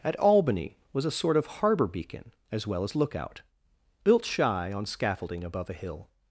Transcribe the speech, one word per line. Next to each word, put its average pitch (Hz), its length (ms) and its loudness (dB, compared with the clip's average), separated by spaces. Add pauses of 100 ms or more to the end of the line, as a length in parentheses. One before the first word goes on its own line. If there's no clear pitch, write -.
At 160 160 -2
Albany 165 580 4 (160)
was 139 120 -2
a 156 60 -2
sort 160 260 0
of 151 80 2
harbor 202 420 2
beacon - 460 -10 (180)
as 107 160 -4
well 92 160 -2
as 101 120 -6
lookout, 147 460 -4 (640)
built 233 220 6
shy 98 460 0
on 101 140 -4
scaffolding 90 580 -4
above 87 260 -6
a 92 40 -8
hill. 87 360 -10 (200)